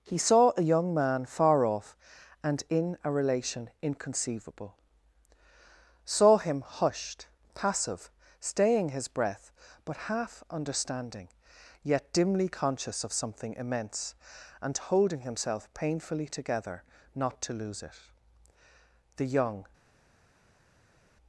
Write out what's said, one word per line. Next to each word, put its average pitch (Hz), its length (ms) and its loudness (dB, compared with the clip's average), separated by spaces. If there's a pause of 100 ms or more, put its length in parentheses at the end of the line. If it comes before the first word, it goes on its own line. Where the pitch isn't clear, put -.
He - 140 -6
saw 233 400 8
a 185 60 2
young 165 300 4
man 131 320 2
far 156 400 4
off 107 320 -2 (460)
and 147 260 -2
in 165 340 0
a 147 80 -2
relation 131 580 0 (120)
inconceivable, 123 920 -6 (1300)
saw 214 340 8
him 147 240 -2
hushed, - 640 -4 (260)
passive, - 560 -4 (300)
staying 202 500 2
his 131 180 -6
breath, 104 440 -4 (340)
but - 240 -8
half 226 400 -4
understanding, 127 800 -6 (540)
yet 143 300 0
dimly 190 360 2
conscious 131 540 -4
of 113 100 -8
something 110 400 -6
immense 123 640 -6 (460)
and 135 160 -4
holding 185 440 2
himself 113 520 -4
painfully 156 540 -4
together 113 560 -6 (300)
not 135 280 -2
to - 120 -6
lose 107 300 -8
it. - 160 -16 (1200)
The 139 80 -2
young 120 420 -2 (1600)